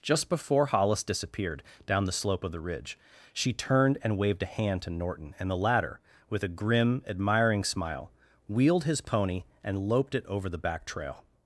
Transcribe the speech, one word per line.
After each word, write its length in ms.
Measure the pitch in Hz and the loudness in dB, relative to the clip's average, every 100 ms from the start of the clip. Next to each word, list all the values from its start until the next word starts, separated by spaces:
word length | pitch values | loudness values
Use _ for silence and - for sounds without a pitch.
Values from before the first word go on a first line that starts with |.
Just 280 | - 151 - | 0 0 0
before 380 | 170 - 143 143 | -4 2 2 4
Hollis 360 | 104 101 104 | 4 4 2
disappeared 600 | - - 98 - 92 71 - - | -2 -6 -6 -4 -4 -6 -14 -16
down 200 | - 98 | -2 0
the 60 | 95 | 0
slope 320 | - 104 95 | -2 -2 -2
of 80 | 92 | -2
the 80 | 82 | -6
ridge 380 | 82 76 67 - _ - - | -6 -8 -10 -18 _ -20 -14
she 200 | - 127 | -4 -4
turned 440 | 113 - 131 135 139 | -4 2 4 4 2
and 140 | 113 98 | 0 2
waved 260 | 101 95 | 2 2
a 40 | 95 | -4
hand 340 | - 104 92 | -2 0 -2
to 60 | 87 | -4
Norton, 460 | 85 87 87 76 - | -4 -4 -6 -12 -6
and 100 | 95 | -4
the 60 | |
latter, 440 | 90 104 120 76 - _ - _ | 0 2 2 0 -10 _ -20 _
with 140 | 107 | -4
a 40 | 95 | -4
grim, 560 | 87 104 117 117 127 - | -4 2 4 4 0 -4
admiring 560 | 95 101 107 117 104 | -2 2 4 4 2
smile, 480 | 92 98 82 78 - _ _ _ - | 0 -4 -4 -6 -10 _ _ _ -4
wheeled 360 | 107 139 175 | 2 4 4
his 160 | 147 147 | 0 -4
pony 420 | - 110 95 90 - _ | 0 0 0 -2 -8 _
and 140 | 101 98 | -4 -2
loped 380 | 98 120 139 | 2 2 2
it 100 | 127 | -4
over 240 | - 98 95 | -4 -6 -4
the 80 | 85 | -4
back 280 | 87 82 | -4 -4
trail. 380 | - 92 71 - _ _ | -8 -10 -10 -12 _ _